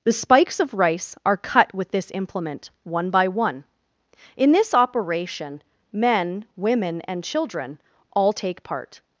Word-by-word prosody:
The 230 - +4
spikes 255 - +4
of 310 -10 0
rice 175 -3 0
are 200 0 +3
cut 190 - +3
with 190 -1 -5
this 195 -3 -3
implement, 185 -6 -7
one 170 +1 -4
by 185 -1 +5
one. 185 - -2 0.7
In 270 +3 +5
this 425 +7 +4
operation, 175 - 0 0.3
men, 210 -3 0
women 190 -5 -1
and 180 0 -7
children, 300 - -5 0.4
all 200 +1 +3
take 185 -3 -6
part. - - -9
190 Hz, 145 wpm, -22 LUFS, 175-230 Hz, 0.7 s, by